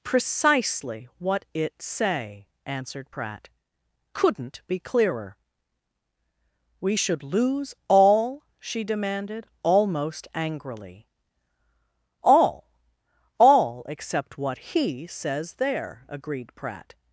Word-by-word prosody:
"Precisely 245 - +1
what 190 +2 -2
it 155 -1 -4
say," 115 - -3 0.2
answered 135 0 -8
Pratt. 105 -2 -9 0.6
"Couldn't 125 +1 -1
be 185 +1 -2
clearer!" 175 - -1 1.4
"We 195 +3 0
should 175 -7 0
lose 255 - -1
all?" 215 +8 +6 0.2
she 225 -2 -5
demanded, 210 +1 -4 0.2
almost 170 -4 +1
angrily. 125 - -7 1.2
"All?" - - +5 0.7
"All 120 +1 +7
except 145 -2 -6
what 135 -2 -4
he 165 - -3
says 155 -1 -6
there," 260 - -4
agreed 145 -4 -9
Pratt. - - -11
160 Hz, 90 wpm, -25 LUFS, 130-210 Hz, 1.4 s, All